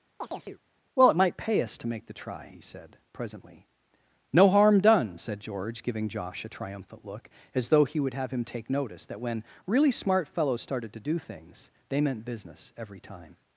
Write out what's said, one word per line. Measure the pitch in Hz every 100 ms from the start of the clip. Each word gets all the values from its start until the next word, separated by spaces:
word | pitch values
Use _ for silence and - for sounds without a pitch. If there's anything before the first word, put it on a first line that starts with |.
| _ _ 170 220 185 139 _ _ _
"Well, | - 254
it | 165
might | 185 -
pay | - 208
us | 113 -
to | 117
make | 113 -
the |
try," | 107 - 85 69
he | -
said, | - 90 82 - _
presently. | - 117 101 90 85 _ _ _ _ _ _ _
"No | 160 196
harm | 202 208 202
done," | 202 208 110 85
said | - 101
George, | 104 101 101 120
giving | - 110 107
Josh | 104 90 - 110
a |
triumphant | - 98 98 95 107
look, | 104 104 - _ _
as | 127 120
though | 151
he | 143 156
would | 135
have | 123 131
him | 127 117
take | 117 -
notice | 139 123 87 -
that | 104
when | 120 113 - - -
really | 240 302
smart | - 196 190 160
fellows | - 147 120
started | - 131 113
to | 110
do | 107 165
things, | - 87 82 - - _ _
they | 139
meant | 147 120 113
business | 117 87 - - -
every | 107 98
time. | - 92 82 85 _